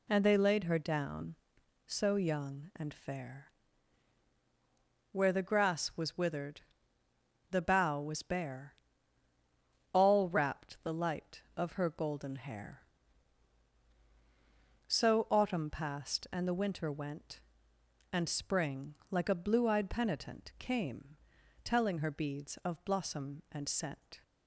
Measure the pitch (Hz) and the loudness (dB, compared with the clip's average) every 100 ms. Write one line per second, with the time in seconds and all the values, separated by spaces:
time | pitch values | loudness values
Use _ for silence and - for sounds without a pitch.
0 | - 208 202 202 202 208 170 165 147 151 | 2 4 6 6 6 4 2 0 2 0
1 | 143 156 160 165 _ _ _ _ - - | 0 -6 -8 -10 _ _ _ _ -10 0
2 | 202 202 170 151 139 139 156 - 147 - | 2 2 0 0 -4 -8 -12 -8 -8 -6
3 | - 139 123 135 139 _ _ _ _ _ | -10 -8 -10 -16 -20 _ _ _ _ _
4 | _ _ _ _ _ _ _ _ _ _ | _ _ _ _ _ _ _ _ _ _
5 | _ 190 190 185 185 214 202 160 - - | _ 2 4 2 2 4 4 2 -4 -4
6 | 160 - 175 151 143 151 _ _ _ _ | -4 0 -2 -2 -8 -12 _ _ _ _
7 | _ _ _ _ _ 185 170 190 170 147 | _ _ _ _ _ 0 4 4 4 0
8 | 147 156 - 180 156 131 139 _ _ _ | -2 -6 -4 -4 -4 -8 -14 _ _ _
9 | _ _ _ _ _ _ _ _ _ 185 | _ _ _ _ _ _ _ _ _ 4
10 | 196 202 185 165 143 - - - 160 160 | 6 6 4 2 0 -2 -14 -10 -6 -2
11 | 170 151 - - _ - 175 - 170 - | -2 -4 -10 -20 _ -6 -4 -2 -2 -2
12 | 151 147 139 135 135 107 - - _ _ | -4 -4 -8 -8 -8 -10 -12 -16 _ _
13 | _ _ _ _ _ _ _ _ _ _ | _ _ _ _ _ _ _ _ _ _
14 | _ _ _ _ _ _ _ _ _ - | _ _ _ _ _ _ _ _ _ 2
15 | 226 220 220 208 208 170 151 - 156 143 | 4 4 4 4 4 0 -2 -4 -4 -6
16 | 135 - - 180 180 180 202 180 156 147 | -6 -8 -6 -4 -2 0 -2 -2 -6 -4
17 | 147 151 - - _ _ _ _ _ _ | -8 -8 -14 -20 _ _ _ _ _ _
18 | _ 180 165 - - 190 151 135 143 151 | _ -2 -2 -4 0 0 0 -4 -10 -14
19 | - 180 175 180 175 233 233 214 190 - | -4 -2 0 0 2 2 4 2 0 -2
20 | 233 147 - - - - - 254 160 - | -2 -2 -6 -12 -16 -14 -4 -2 -2 -6
21 | 143 151 _ _ _ _ - 240 220 170 | -14 -20 _ _ _ _ 0 2 2 0
22 | 156 147 151 139 143 - 175 165 - 196 | -2 -2 -4 -4 -10 -8 -6 -6 -2 -2
23 | - 151 139 143 _ 151 143 - 147 - | -2 -8 -8 -10 _ -8 -6 -4 -6 -10
24 | _ - _ _ | _ -20 _ _